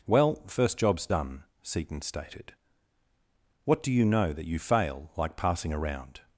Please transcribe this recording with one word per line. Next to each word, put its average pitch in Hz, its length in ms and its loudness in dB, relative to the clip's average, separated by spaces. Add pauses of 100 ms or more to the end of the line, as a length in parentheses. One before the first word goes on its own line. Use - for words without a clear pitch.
"Well, 143 400 4
first - 300 0
job's 101 300 2
done," 71 400 -4 (180)
Seaton 76 380 -6
stated. - 540 -12 (1080)
"What 151 180 2
do 131 100 0
you 120 120 4
know 107 280 2
that 78 140 -8
you 82 120 -2
fail 76 580 0
like 80 200 -4
passing 87 360 -2
around?" 69 480 -6 (160)